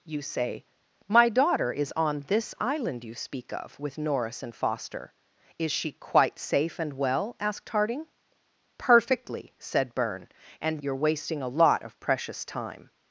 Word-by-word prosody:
"You 155 -3 -6
say 125 -4 -4 0.4
my 235 +3 +8
daughter 255 - +3
is 145 -1 -3
on 150 -2 +1
this 210 +10 -1
island 245 - -2
you 115 -1 -10
speak 125 +1 -8
of, - - -8
with 145 -1 -6
Norris 135 -7 -2
and 120 - -9
Foster - - -4 0.5
is 160 -2 0
she 155 - -1
quite - - +3
safe 160 +5 0
and 155 -3 -3
well?" 135 - -1
asked 210 0 -3
Harding. 235 +9 0 0.7
"Perfectly," 240 +1 +4
said - - -1
Byrne; - - -2 0.3
"and 160 -1 -2
you're 140 -1 -2
wasting 155 +1 0
a 125 - -2
lot 165 +6 +5
of - - -14
precious - - -2
time." - - -8
155 Hz, 155 wpm, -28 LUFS, 140-210 Hz, 0.7 s, my